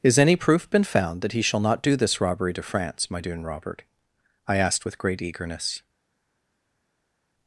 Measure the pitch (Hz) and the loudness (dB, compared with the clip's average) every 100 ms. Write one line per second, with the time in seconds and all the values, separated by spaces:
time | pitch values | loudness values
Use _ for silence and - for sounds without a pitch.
0 | 131 123 143 175 - 165 - 208 202 - | 6 6 6 4 4 2 2 0 2 0
1 | 87 87 101 117 104 107 107 117 143 139 | 0 -4 -4 -2 0 0 0 0 0 2
2 | 107 - 92 90 92 87 - 104 85 - | 0 0 -2 0 -4 -4 -6 -4 -4 -8
3 | - 90 90 85 82 76 - - _ _ | -8 -6 -6 -8 -8 -8 -10 -12 _ _
4 | _ _ _ _ - 98 - - - - | _ _ _ _ -2 2 2 0 -6 -4
5 | 98 92 87 - 85 82 - - _ _ | -4 -4 -6 -8 -10 -8 -10 -10 _ _
6 | _ _ _ _ _ _ _ _ _ _ | _ _ _ _ _ _ _ _ _ _
7 | _ _ _ _ | _ _ _ _